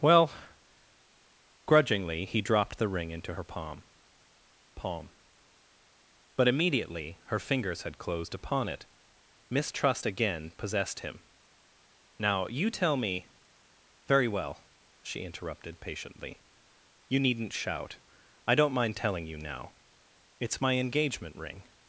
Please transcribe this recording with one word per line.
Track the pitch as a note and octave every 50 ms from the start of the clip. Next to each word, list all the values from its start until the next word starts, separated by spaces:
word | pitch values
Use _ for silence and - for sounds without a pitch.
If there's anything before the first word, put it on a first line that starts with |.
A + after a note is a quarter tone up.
"Well..." | D3 D3+ E3+ E3 E3+ D3 - - - - - - _ _ - - - _ _ _ _ _ _ _ _ _ _ _ _ _ _ _ _
Grudgingly | - D#3 D3+ C#3+ - A2+ G2+ F#2 E2 D#2+ E2 F#2+
he | - - A2+
dropped | G2 - A2+ G#2+ G2+ - - -
the | A2+ G2+
ring | F#2+ F2 E2+ E2
into | E2 E2 - -
her | E2+ F2+
palm | E2 - - F2 D#2+ D2+ D2+ F2 - - _ - _ _ _ _ _ _ _ _ _ _ _ _ _ _ _
palm. | - - G2 F2 E2 D2+ - - _ _ _ _ _ _ _ _ _ _ _ _ _ _ _ _ _ _ _ _ _ _ _ _
But | - B2+ B2
immediately | B2 D3 E3+ F3+ D3 A#2+ F2 - E2+ E2 D2+ D2+ - - -
her | - A2+ G#2
fingers | - - C#3 C3 A2 F#2+ E2+ -
had | - E2 D#2
closed | - - - E2+ E2+ E2 - -
upon | F#2+ - - C#3 C3+ A#2+ G2
it, | C#2+ - - - - - - _ _ _ _ _ _ - _ _
mistrust | A#2+ C#3 C#3+ - - - - C#3 B2 - -
again | A#2 F#2+ - A2+ G#2 F2 D#2+ D#2 D#2+ -
possessed | - - G2 G#2 G2+ G2 - - -
him. | - D2+ - - - - _ _ _ _ _ _ _ _ _ _ _ _ _ _ _ _ _ -
"Now, | G#2+ G#2 G2+ F#2+ F#2
you | F#2 A2+ C3+ F3+ A3+
tell | - - F#3 E3 D3
me" | C3 A#2 G2 F#2 F#2 - - - - _ _ _ _ _ _ _ _ _ _ _ _ _ -
"Very | C#3 C#3 B2+
well," | A#2 G2+ G2 D#2+ C#2+ C#2+ - - - _ _ _ _ _ _
she | - - - -
interrupted | F#2 F2 E2 - F2+ E2 D2 - - E2 D#2+ -
patiently. | - - D#2 - - - - - - C2+ - - - - - - _ _ _ _ _ _ _ _ _
"You | _ C3 C#3
needn't | C3+ B2+ A#2+ A#2 A2+ G2+
shout. | - - - - E2 D2 D2+ - - - - _ - - - - - - _ -
I | B2
don't | C3+ D3+ C#3+
mind | C3 B2+ A#2+ A2 G#2+
telling | - - G#2+ F#2+ F2 E2
you | D#2 D#2+
now. | D2+ D2+ D2+ C2+ B1+ - - - - _ _ _ _ _ _ _ _ _ _ _ _
It's | B2 A#2 - -
my | C3+ C3 B2+
engagement | B2+ B2+ B2+ A#2 D3 D#3 C#3 - - F#2+ D#2+ D2+
ring." | - D#2+ D#2 D#2 F#2+ - - _ _ _